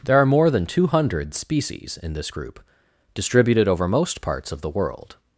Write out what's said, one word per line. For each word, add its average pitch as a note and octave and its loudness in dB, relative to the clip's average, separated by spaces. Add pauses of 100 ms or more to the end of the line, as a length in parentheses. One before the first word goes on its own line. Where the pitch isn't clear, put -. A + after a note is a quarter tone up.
There C3 4
are C#3 6
more D3 4
than G#2+ 0
two F3+ 0
hundred G2 0
species - -6
in D#2+ -8
this D2+ -8
group, - -12 (560)
distributed A2+ 4
over F2+ 2
most C3+ -2
parts C2+ -6
of D2 -10
the D#2 -6
world. D#2 -6 (200)